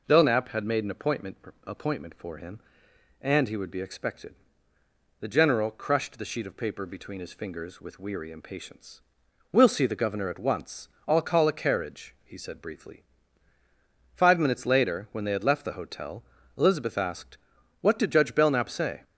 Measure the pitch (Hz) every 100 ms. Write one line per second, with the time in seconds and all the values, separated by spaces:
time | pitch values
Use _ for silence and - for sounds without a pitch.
0 | - 156 143 120 - 110 104 113 104 92
1 | 147 147 95 - - _ - 104 151 131
2 | 80 - 85 76 82 110 _ _ _ _
3 | _ _ 139 147 117 107 92 92 95 -
4 | 120 - - - _ _ _ _ _ _
5 | _ _ 107 120 160 117 107 - - 143
6 | - - 110 123 98 - 110 101 92 92
7 | - 95 90 - 101 85 85 - 85 -
8 | 98 95 80 80 - 95 - - - -
9 | _ _ _ _ _ 220 254 - 123 101
10 | 110 104 95 87 117 95 - - - _
11 | - 160 160 170 156 151 151 107 76 -
12 | - _ _ 98 - 82 82 78 - -
13 | _ _ _ _ _ _ _ _ _ _
14 | _ - 180 180 147 123 123 131 110 87
15 | 107 113 104 101 107 143 - 92 82 -
16 | 73 98 - _ _ - 160 170 117 -
17 | 92 85 - - _ _ _ _ 190 220
18 | 185 156 135 151 156 131 117 - 147 71
19 | _